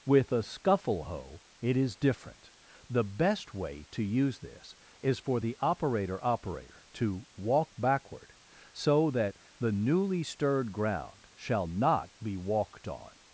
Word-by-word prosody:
With 135 -1 +6
a 120 -2 +3
scuffle 185 - +1
hoe - - -11 0.2
it 125 +2 +1
is 130 -5 +2
different. 135 0 -1 0.4
The 120 -1 +3
best 175 - 0
way 75 -7 -8
to - - -4
use 125 +5 +1
this - - -16 0.3
is 135 -1 +2
for 130 -3 0
the 115 +2 -3
operator 115 - 0
operator 120 -2 -3
to 100 -5 -2
walk 135 +11 +2
backward, 135 +2 0 0.4
so 150 +1 +4
that 110 -7 0 0.2
the 115 -3 +1
newly 170 - +2
stirred 135 -6 0
ground 105 -3 -3
shall - - -1
not 85 - +2
be 105 -3 -5
walked 105 +3 -2
on. - - -11
120 Hz, 145 wpm, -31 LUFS, 105-140 Hz, 0.4 s, With